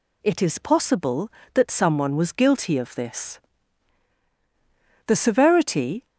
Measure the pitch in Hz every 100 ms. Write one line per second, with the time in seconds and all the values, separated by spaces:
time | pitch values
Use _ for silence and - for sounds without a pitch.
0 | _ _ 208 175 175 - - 320 - 214
1 | 135 123 214 - - - - - 180 151
2 | 139 147 170 - 262 277 - 139 120 -
3 | 120 - - - _ _ _ _ _ _
4 | _ _ _ _ _ _ _ _ _ _
5 | - - - 208 294 349 - 160 123 208
6 | _